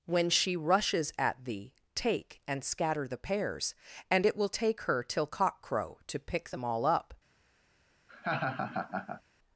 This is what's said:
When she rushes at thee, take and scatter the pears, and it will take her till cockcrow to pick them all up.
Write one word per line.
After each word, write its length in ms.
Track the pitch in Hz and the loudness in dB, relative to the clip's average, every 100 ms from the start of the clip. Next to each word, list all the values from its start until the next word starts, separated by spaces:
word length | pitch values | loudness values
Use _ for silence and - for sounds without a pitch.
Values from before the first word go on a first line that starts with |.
When 260 | - 175 175 | 2 2 4
she 240 | - 185 | 4 2
rushes 580 | 175 151 190 - 180 147 - | 0 4 4 4 0 0 2
at 260 | 127 - | 0 0
thee, 300 | 123 101 - _ _ | -6 -6 -8 _ _
take 480 | - 240 180 - - - | -2 0 0 -4 -14 -6
and 160 | 139 | -4
scatter 440 | - - 160 151 131 | -4 0 0 0 -2
the 120 | 123 | -6
pears, 560 | - 202 147 82 - - - - - | -2 -2 -2 -2 -6 -8 -18 -18 2
and 160 | 185 | 4
it 100 | 202 | 4
will 140 | - 202 | 2 -2
take 320 | - 220 220 | 2 0 0
her 220 | - 131 | 0 0
till 240 | - - | 0 -2
cockcrow 720 | 151 - 185 - - 113 82 - - | -2 2 0 0 -2 -2 -2 -10 -8
to 120 | 143 | -8
pick 320 | - 170 - | -4 -6 -4
them 140 | 131 | -6
all 220 | 120 117 135 | -2 0 2
up. 280 | 170 - - _ _ _ _ _ _ _ _ _ - 175 151 139 - 127 - - - - - _ _ _ | 2 -2 -20 _ _ _ _ _ _ _ _ _ -8 -4 -2 -2 -2 -4 -4 -4 -6 -8 -12 _ _ _